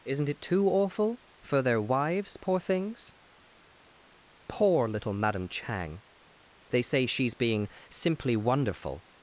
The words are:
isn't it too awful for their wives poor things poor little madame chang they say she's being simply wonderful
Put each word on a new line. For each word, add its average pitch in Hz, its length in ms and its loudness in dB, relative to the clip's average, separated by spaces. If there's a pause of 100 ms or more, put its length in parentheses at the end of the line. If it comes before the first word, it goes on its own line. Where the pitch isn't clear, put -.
isn't 139 260 -2
it 147 120 -6
too 196 260 2
awful 202 520 2 (220)
for 139 200 2
their 120 200 2
wives 147 560 -2
poor 185 220 0
things 190 520 -2 (1400)
poor 170 400 2
little 107 260 -4
madame 101 360 -2
chang 90 520 -6 (680)
they 123 140 2
say 131 220 2
she's 120 300 0
being 110 320 0 (220)
simply 139 480 0
wonderful 107 680 -2 (180)